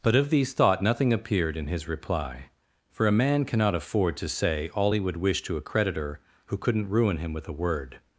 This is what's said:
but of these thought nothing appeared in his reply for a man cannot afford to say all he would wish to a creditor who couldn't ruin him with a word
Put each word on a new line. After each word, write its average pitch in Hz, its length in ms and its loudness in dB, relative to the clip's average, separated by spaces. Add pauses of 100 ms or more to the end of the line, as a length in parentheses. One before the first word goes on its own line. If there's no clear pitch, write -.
but 113 120 4
of 143 140 4
these 143 240 2
thought 98 280 4
nothing 120 320 2
appeared 87 420 0
in 76 120 -4
his 82 200 -4
reply 73 580 -4 (440)
for - 160 0
a 107 60 6
man 135 340 2
cannot 110 300 2
afford 85 420 0
to 87 100 -6
say 80 460 -2
all 104 200 2
he 107 80 0
would 92 180 -4
wish 95 260 0
to 82 140 -4
a 73 40 -6
creditor 82 580 -2 (260)
who 101 120 -6
couldn't 107 320 -2
ruin 104 280 2
him 82 160 -4
with 78 140 -6
a 80 60 -8
word 73 460 -4 (180)